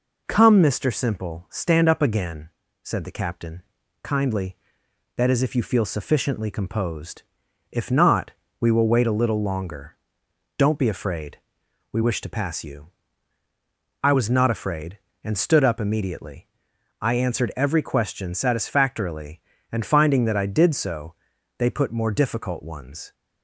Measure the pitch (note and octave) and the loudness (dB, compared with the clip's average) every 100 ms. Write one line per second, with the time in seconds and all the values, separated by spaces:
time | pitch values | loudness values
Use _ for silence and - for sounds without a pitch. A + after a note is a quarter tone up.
0 | _ _ - - A3+ G#3 D#3 - C3+ - | _ _ -2 6 8 8 6 2 -2 0
1 | A#2+ G2 F2+ E2 - - - E3 E3 D#3+ | -2 -2 -6 -8 -12 -6 0 4 4 2
2 | C#3 G#2 F2 D#2 D#2 _ _ _ - G#2 | 0 0 -4 -8 -14 _ _ _ -6 -6
3 | E2+ - F2+ - E2 F2 _ _ _ _ | -6 -6 -6 -6 -10 -10 _ _ _ _
4 | - C#3 C#3 G#2+ F#2+ - _ _ _ _ | -6 -2 0 0 -4 -8 _ _ _ _
5 | _ - B2+ B2 B2+ B2+ - A#2+ G#2+ G#2+ | _ -2 2 2 0 -2 0 0 0 -4
6 | - D3+ - B2+ G#2+ - F#2+ A2 F2+ D#2 | 0 0 0 -4 -4 -4 -4 -2 -4 -4
7 | D2+ - _ _ _ _ _ A#2+ - C3 | -12 -16 _ _ _ _ _ -8 0 4
8 | E3+ G2+ - _ _ _ A#2 A2+ A2 A#2+ | 4 4 -2 _ _ _ 2 2 2 2
9 | A#2 G#2+ A#2 G#2+ G2+ F#2+ F#2 D2 C#2 _ | 2 0 0 0 -2 -2 -6 -10 -14 _
10 | _ _ _ _ _ - C#3 D#3+ A#2+ G2 | _ _ _ _ _ 0 0 2 0 0
11 | G2+ E2+ D2 - _ _ _ _ _ A2 | -4 -4 -8 -14 _ _ _ _ _ -2
12 | A2+ G#2+ - A2+ F#2 - D2+ D2 D#2 _ | 0 -2 -6 -4 -4 -6 -10 -14 -18 _
13 | _ _ _ _ _ _ _ _ _ _ | _ _ _ _ _ _ _ _ _ _
14 | C#3+ C#3 G#2+ B2+ B2+ A2+ F#2+ D#2+ E2 G2 | 2 2 2 2 2 0 -4 -6 -8 -12
15 | _ _ G#2+ G#2 - D#3 C3 A2+ G#2 A2 | _ _ -6 -4 4 4 4 2 -2 -2
16 | G2 D2+ D2+ D2 _ _ _ _ _ _ | -2 -6 -12 -16 _ _ _ _ _ _
17 | G#2+ B2 B2+ - A#2+ - C#3 D#3 - B2+ | -2 0 0 0 -2 0 0 0 0 -2
18 | A2 - F2+ F2 C3 A#2 - C#3+ C3+ - | -2 -4 -6 -2 -2 -2 0 0 0 0
19 | F#2 D#2 D2+ D#2+ _ _ _ A2+ - D3 | -4 -6 -10 -14 _ _ _ -6 2 4
20 | D3+ C3+ A#2 G#2 G2 G2+ E3+ D3 G2 D#2+ | 6 4 2 0 0 2 2 2 -4 -6
21 | D#2 _ _ _ _ _ A#2+ - C#3 A2+ | -10 _ _ _ _ _ -2 0 -2 0
22 | A2+ G#2 C#3 A2 - E2+ D#2 D2+ B1+ D#2 | -2 0 0 -2 -6 -8 -8 -10 -12 -16
23 | - _ _ _ | -18 _ _ _